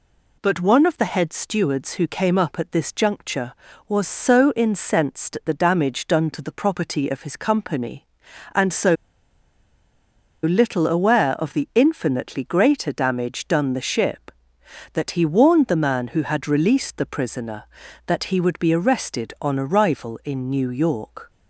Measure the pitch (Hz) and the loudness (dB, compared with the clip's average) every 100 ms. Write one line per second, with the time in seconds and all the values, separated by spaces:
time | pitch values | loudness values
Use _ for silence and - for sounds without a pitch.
0 | _ _ _ _ 196 185 180 254 330 - | _ _ _ _ -2 0 4 6 4 2
1 | 180 180 170 - - 214 165 135 - - | -2 0 -2 -4 -4 0 0 0 -4 -4
2 | 170 - 185 185 165 - 160 170 - - | -4 0 0 2 0 -4 -4 -4 -4 -2
3 | 208 208 - 139 123 - - - _ 208 | -2 -2 -8 -8 -8 -12 -20 -20 _ -2
4 | 190 - - 247 277 226 226 202 - 185 | -2 -4 2 4 4 2 0 -2 0 0
5 | 143 - - - - 147 175 185 139 123 | 0 -4 -14 -8 -6 0 2 2 0 -2
6 | - 160 160 - 143 - 202 175 170 156 | 0 0 0 -4 -12 -4 -4 -2 -4 -4
7 | 139 135 147 - - 220 - 143 120 131 | -4 -6 -8 -8 -2 -2 0 -4 -4 -10
8 | _ _ - - - - 190 - 190 170 | _ _ -20 -20 -4 0 0 2 2 2
9 | _ _ _ _ _ _ _ _ _ _ | _ _ _ _ _ _ _ _ _ _
10 | _ _ _ _ 160 185 240 - 160 170 | _ _ _ _ 0 2 2 2 0 2
11 | 196 233 139 - 156 156 143 226 285 - | 2 4 2 0 -4 -4 0 4 4 2
12 | 151 127 - - 127 170 247 285 - 135 | -2 -2 -4 -8 -2 2 2 2 -4 -2
13 | 131 123 123 - - 156 139 127 - - | -2 -2 -6 -8 -2 0 0 -2 -2 -2
14 | 175 - - _ _ _ - - - - | -2 -4 -18 _ _ _ -20 -20 -8 -6
15 | - 175 160 175 294 339 262 165 147 127 | -4 -2 2 6 6 6 4 2 2 0
16 | 123 156 147 151 - 147 170 262 - - | -2 -4 -2 -4 -2 0 2 2 -2 -6
17 | 139 - 123 - 113 107 - - - - | -6 -4 -6 -6 -8 -10 -14 -20 -20 -20
18 | - 170 - 185 175 - 165 165 202 262 | -4 -4 -2 0 0 0 0 2 2 0
19 | - - 113 - 147 135 135 202 208 139 | -2 -8 -8 -6 -4 -2 0 2 2 0
20 | 120 113 - 135 127 139 127 123 165 117 | -6 -10 -8 -6 -4 -2 -2 0 -2 -2
21 | - - - _ | -8 -16 -20 _